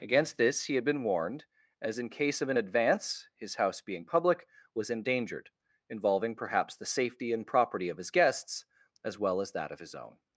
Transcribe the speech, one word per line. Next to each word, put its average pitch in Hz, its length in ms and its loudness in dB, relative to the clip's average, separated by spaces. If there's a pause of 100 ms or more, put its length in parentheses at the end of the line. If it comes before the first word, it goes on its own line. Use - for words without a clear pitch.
Against 135 360 2
this 123 280 2
he 143 100 0
had 127 80 2
been 143 200 0
warned, 98 420 0 (340)
as 110 200 -4
in 120 100 -6
case 143 320 -2
of 135 80 -2
an 131 100 2
advance, 117 760 2
his - 220 -12
house 98 260 0
being 87 240 -8
public, 170 400 2 (280)
was 110 160 -4
endangered, 113 600 -4 (400)
involving 104 460 2
perhaps 98 400 -2
the 101 100 -12
safety 123 460 -2
and 113 140 -2
property 110 420 2
of 80 100 -6
his 90 140 -10
guests - 520 2 (400)
as 104 140 -6
well 98 220 2
as 98 120 -6
that 78 180 -6
of 76 80 -12
his 82 160 -14
own. 58 240 -16 (180)